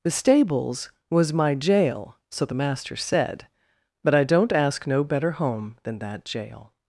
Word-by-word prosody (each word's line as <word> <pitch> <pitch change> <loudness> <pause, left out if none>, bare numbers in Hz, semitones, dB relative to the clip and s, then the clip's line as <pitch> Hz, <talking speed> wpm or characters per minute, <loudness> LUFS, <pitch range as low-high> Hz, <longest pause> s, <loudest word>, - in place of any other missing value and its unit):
The 170 - 0
stables 160 - +2 0.2
was 165 -2 +3
my 155 -2 +2
jail, 145 - +1
so - - -2
the 130 - -8
Master 135 0 -4
said, - - -2 0.5
but 150 - +3
I 145 -1 +6
don't 175 - +3
ask 145 -1 +1
no 140 0 +1
better 150 +3 -1
home 115 -9 -4
than 115 -1 -7
that 105 0 -10
jail. - - -10
145 Hz, 165 wpm, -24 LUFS, 130-165 Hz, 0.5 s, I